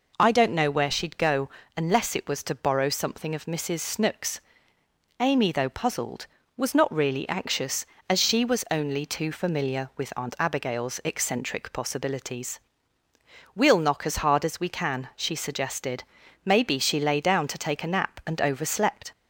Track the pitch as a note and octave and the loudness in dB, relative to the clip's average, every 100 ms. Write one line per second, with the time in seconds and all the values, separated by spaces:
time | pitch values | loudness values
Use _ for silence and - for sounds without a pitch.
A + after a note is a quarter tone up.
0 | _ - A3 A#3 A3+ E3 D3+ C#3+ C#3+ - | _ 2 4 6 4 4 2 2 0 0
1 | E3+ - D#3+ C#3 C#3 - - - E3 A3 | -4 0 2 2 0 -10 -12 -4 2 2
2 | - - - C#3+ - - D3 C3+ C#3 - | 2 -4 -4 -4 -4 -2 2 2 2 0
3 | D3+ - D#3 D#3 - E3 - E3 - - | -4 -4 -6 -6 -4 -6 -4 -4 -4 0
4 | G#3+ - - - _ _ _ _ _ _ | 0 0 -8 -8 _ _ _ _ _ _
5 | _ _ B3+ C#4 G3 D3+ C3 - B3 - | _ _ 2 4 4 2 0 0 -2 -2
6 | A#2 C3+ - _ _ - C4 D4 D#4 D#3 | -6 -8 -16 _ _ -4 0 4 2 2
7 | C#3+ C3+ - D3+ - - C3+ - - _ | 2 0 -4 -4 -4 -4 -2 -6 -6 _
8 | - F#3 - A3+ A#3+ B3 - D#3+ C#3+ C#3 | -2 2 4 2 2 0 0 -2 0 -2
9 | D3+ - D#3+ - F3+ D3+ C3+ C3 C3 - | -4 -4 -4 -2 -2 0 0 -2 -6 -6
10 | C3+ - B2 - E3 C#3+ C3+ A#2+ B2 - | -6 -4 -6 -2 -2 0 -2 -4 -4 -4
11 | D3+ - - B2 B2 - - - B2+ C3+ | -6 -4 -4 -2 -4 -8 -6 -8 -6 -4
12 | C3+ C3+ - B2 B2 - _ _ _ _ | -4 -6 -8 -8 -8 -12 _ _ _ _
13 | _ _ _ - - F#3+ C#4+ G3 D3+ C#3+ | _ _ _ -20 -16 2 6 6 6 2
14 | D3+ - D3+ C#3+ D#3+ - F3 - E3 B2+ | -2 0 4 4 2 -4 -6 -2 -2 -4
15 | C3 - - D#3 - C#3+ C3+ - C3+ B2+ | -8 -6 -6 -4 -6 -4 -4 -4 -6 -6
16 | - _ - _ F#3 G#3 B3+ C3+ - D3+ | -10 _ -20 _ 2 2 4 0 0 2
17 | D3 D3 F3+ F#3+ D3 - D#3+ D3 D#3+ F#3+ | 2 2 2 2 0 -4 -4 -4 -2 -2
18 | - - - D#3+ C#3+ C3 D#3 - G#3 - | -2 -6 -6 0 0 0 -4 0 0 -2
19 | - _ | -18 _